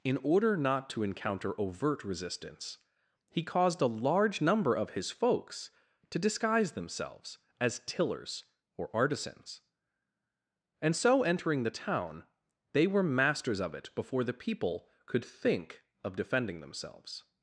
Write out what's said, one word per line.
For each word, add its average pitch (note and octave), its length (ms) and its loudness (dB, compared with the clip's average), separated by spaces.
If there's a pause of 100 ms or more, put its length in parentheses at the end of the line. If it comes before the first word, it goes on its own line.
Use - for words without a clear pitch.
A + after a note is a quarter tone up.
In C3 200 2
order G3 340 4
not C3+ 340 0
to A2 120 0
encounter G2 580 -2
overt G#2 420 -2
resistance, F2 760 -8 (500)
he E3 140 -4
caused F3+ 380 0
a A#2 160 2
large F3 440 2
number E3 320 4
of G2+ 180 0
his - 200 -4
folks - 580 -2 (400)
to F3+ 100 -2
disguise A3 520 2
themselves - 680 -8 (220)
as B2 260 0
tillers - 600 -4 (320)
or F2 160 -6
artisans; - 680 -2 (1200)
and D#3+ 160 2
so B3+ 260 4
entering E3 420 0
the A2+ 140 -2
town, F2 460 -4 (480)
they D#3+ 160 6
were G3 160 4
masters C3+ 560 2
of E2+ 140 -2
it C#2 200 -12
before B2+ 300 -2
the A#2+ 160 -2
people F#2 480 -2 (180)
could A#2 200 0
think - 580 -2 (180)
of F#2+ 140 -6
defending G2+ 460 -2
themselves. - 640 -14 (180)